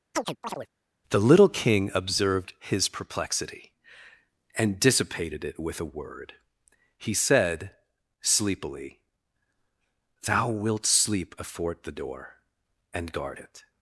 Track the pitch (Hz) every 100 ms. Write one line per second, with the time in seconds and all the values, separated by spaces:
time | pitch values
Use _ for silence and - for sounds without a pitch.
0 | _ 311 208 147 220 170 - _ _ _
1 | _ 104 110 180 196 - 127 104 98 95
2 | 95 92 98 95 92 - - 101 - -
3 | 98 - 80 - 76 - - _ - -
4 | - - _ _ _ - 110 95 135 -
5 | 101 - 85 73 76 - 80 - 80 73
6 | 67 65 - - _ _ _ _ _ _
7 | - 101 - 135 90 82 98 _ _ _
8 | _ _ - - 104 90 73 69 69 _
9 | _ _ _ _ _ _ _ _ _ _
10 | _ _ - 104 123 107 107 110 - -
11 | - 104 82 - - - 85 85 - 73
12 | 67 65 - - _ _ _ _ _ 87
13 | 85 80 69 65 - - _ _